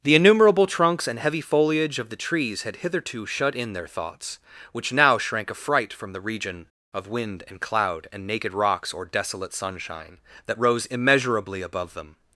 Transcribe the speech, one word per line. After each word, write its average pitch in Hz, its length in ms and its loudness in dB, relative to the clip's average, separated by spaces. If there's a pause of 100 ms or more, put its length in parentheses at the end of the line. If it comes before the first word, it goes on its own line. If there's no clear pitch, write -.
The 147 120 6
innumerable 196 500 8
trunks 170 420 0
and 117 120 -6
heavy 151 220 -2
foliage 156 580 2
of 110 100 -8
the 110 60 -10
trees 120 480 -4
had 107 140 -8
hitherto 160 500 -6
shut 139 280 -2
in 120 180 -6
their 87 140 -8
thoughts, - 520 -10 (320)
which - 200 -6
now 131 280 6
shrank 110 320 -4
affright 131 420 -2
from 98 180 -12
the 92 100 -10
region 98 440 -8 (260)
of 95 160 -8
wind 107 400 -6
and 95 140 -14
cloud 95 500 -2
and 101 140 -12
naked 107 280 -4
rocks 101 400 0
or 90 120 -8
desolate 95 480 -6
sunshine, 87 680 -10 (280)
that - 100 -4
rose 120 300 2
immeasurably 120 760 2
above 90 320 -6
them. 78 220 -14 (200)